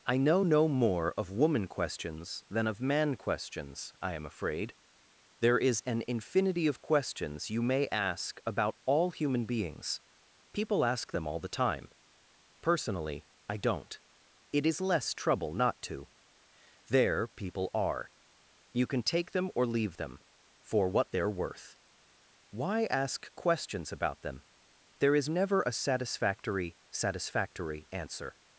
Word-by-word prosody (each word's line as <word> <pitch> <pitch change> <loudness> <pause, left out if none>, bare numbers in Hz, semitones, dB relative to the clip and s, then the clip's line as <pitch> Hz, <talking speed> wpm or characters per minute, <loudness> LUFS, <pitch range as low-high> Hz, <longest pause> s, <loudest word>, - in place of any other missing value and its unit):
I 125 +1 +2
know 155 +8 +6
no 155 -5 +6
more 110 - +3
of 100 -2 -3
woman 145 - +4
questions 85 +1 -5
than 110 +2 +1
of 110 -1 -2
man 145 +1 +2
questions, 70 -9 -5
I 95 -2 -3
am 75 -2 -7
afraid. 70 - -4 0.7
There 120 +1 +7
is 120 -5 +3
an 115 -3 -1
infinity 170 - +2
of 145 -4 +1
questions 130 - 0
you 115 +2 0
may 130 +4 +3
ask 100 -4 -1
about - - 0
all 155 +7 +4
human 135 -8 0
beings. 110 - -3 0.5
People 210 - +2
ask 120 0 -1
them 80 -4 -2
all 80 +2 -3
the - - -8
time. - - 0 0.7
Personally, 95 - 0 0.2
I - - -2
don't; - - -2 0.5
it 145 +1 +3
is 160 +1 +3
less 180 -8 +2
trouble - - +1
not - - +1
to. 70 - -7 0.8
There - - +4
people 95 -1 -5
are; - - -1 0.6
you 125 +1 +2
can 130 -2 -1
take 170 +8 +1
them 185 0 0
or 125 +1 +3
leave 110 -7 -1
them, - - -7 0.4
for 100 -4 +2
what - - +2
they're 105 -2 0
worth. - - -6 0.7
Why 200 - 0
ask 135 0 -1
questions 170 -6 0
about - - -2
them? - - -8 0.5
There 140 +1 +6
is 145 -1 +4
never 190 +4 +3
a 125 -2 -1
satisfactory 105 -8 0
satisfactory 75 0 -2
answer." 90 -6 -7
125 Hz, 145 wpm, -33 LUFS, 95-150 Hz, 0.8 s, There